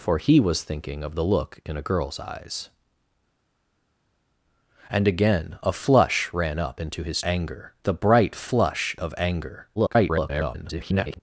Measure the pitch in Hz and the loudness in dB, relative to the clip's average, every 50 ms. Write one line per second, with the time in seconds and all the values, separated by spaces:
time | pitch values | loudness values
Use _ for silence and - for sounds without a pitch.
0 | - - 85 80 - - 156 156 107 90 80 - - - 78 73 - - 73 73 | 0 0 -2 0 4 6 6 6 6 4 0 -2 -4 -6 -8 -8 -6 -8 -8 -8
1 | 73 76 80 82 80 90 101 78 69 - - - _ - 78 73 71 - 98 87 | -8 -6 -4 -2 0 2 2 0 0 -4 -12 -14 _ -8 -8 -8 -4 -2 -2 -2
2 | 71 69 - - - - - - - - - - - - _ _ _ _ _ _ | -2 -4 -8 -12 -12 -12 -12 -14 -12 -12 -12 -12 -12 -14 _ _ _ _ _ _
3 | _ _ _ _ _ _ _ _ _ _ _ _ _ _ _ _ _ _ _ _ | _ _ _ _ _ _ _ _ _ _ _ _ _ _ _ _ _ _ _ _
4 | _ _ _ _ _ _ _ _ _ _ _ _ _ _ _ _ - - 110 104 | _ _ _ _ _ _ _ _ _ _ _ _ _ _ _ _ -10 -2 0 2
5 | 101 104 92 85 101 107 104 85 80 85 85 - - 95 92 - - - 135 123 | 4 4 4 4 4 4 4 2 -2 -6 -12 -4 -4 -4 -4 -2 2 6 6 6
6 | 85 - - - - - - 87 85 78 76 78 82 67 - - 85 78 - - | 6 4 2 -4 -4 -4 -2 -2 -2 -2 -2 -2 -4 -4 -4 -8 -8 -8 -6 -6
7 | 80 82 78 - - 87 90 87 85 76 67 - - - _ _ _ 101 90 - | -6 -6 -6 -4 -2 -2 -2 -2 -2 -4 -6 -12 -14 -20 _ _ _ -4 -2 2
8 | - 104 113 120 104 82 - - - - 127 120 101 73 - - - - - - | 4 6 6 6 6 4 0 -10 -6 -2 2 2 2 2 0 -4 -6 -6 -6 -6
9 | 90 78 - - 87 90 90 85 - 67 - - - _ _ 104 117 - - 117 | -8 -8 -4 -2 -2 -2 0 -2 -4 -8 -12 -16 -20 _ _ 0 0 2 4 2
10 | 101 - 80 - 71 - 76 76 73 - - - 82 80 - 78 - - 95 95 | 4 4 2 0 0 0 -2 -2 -2 -2 -4 -8 -10 -8 -10 -10 -2 0 0 0
11 | 87 73 - - | 0 -2 -8 -10